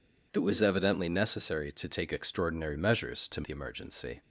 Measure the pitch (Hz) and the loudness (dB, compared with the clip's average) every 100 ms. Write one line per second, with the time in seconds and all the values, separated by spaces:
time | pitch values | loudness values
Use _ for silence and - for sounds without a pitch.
0 | _ _ _ 202 - - 104 95 95 87 | _ _ _ 0 2 4 4 6 4 2
1 | 87 90 107 104 - 80 73 - 85 - | 2 2 2 0 -2 -2 -2 -4 -2 -2
2 | 82 73 - - 85 82 78 73 98 113 | -2 -2 -2 0 0 0 -2 0 2 2
3 | 60 60 - - - 71 65 - 104 - | 0 -6 -4 -4 -6 -8 -8 -10 -8 -6
4 | 60 60 _ | -6 -10 _